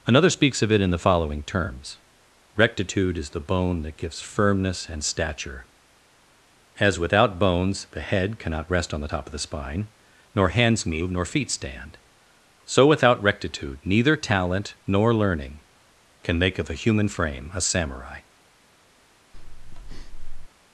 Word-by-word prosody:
Another 140 +10 +7
speaks 145 -6 +2
of 110 -1 +2
it 110 - +6
in 95 -2 +2
the 85 +3 -3
following 80 -6 +2
terms: 65 0 -6 0.6
"Rectitude 90 -3 +1
is 75 -2 -7
the 85 +2 -8
bone 90 +1 -2
that 80 0 -12
gives - - -8
firmness 95 -3 0
and 75 -2 -10
stature. 75 - -4 1.1
As 100 -3 +4
without 90 +2 +3
bones 95 +1 0
the - - -10
head 100 +2 -2
cannot 80 0 -7
rest 90 -2 -1
on 75 - -5
the 75 - -9
top - - -6
of - - -16
the - - -10
spine, 85 +10 -7 0.5
nor 95 -3 +4
hands 115 +1 +3
move 85 +2 -3
nor 90 -1 -3
feet 85 - -2
stand, - - -7 0.7
so 125 - +5
without 125 -7 +6
rectitude 100 -9 -2
neither 120 - +4
talent 100 -7 -1
nor 105 +4 +3
learning 80 - -2 0.6
can 85 - -1
make 95 +1 +1
of - - -4
a - - -7
human 105 -3 +2
frame 80 -9 -5
a 90 - -5
samurai. 70 -8 -2
90 Hz, 150 wpm, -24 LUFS, 80-105 Hz, 1.1 s, Another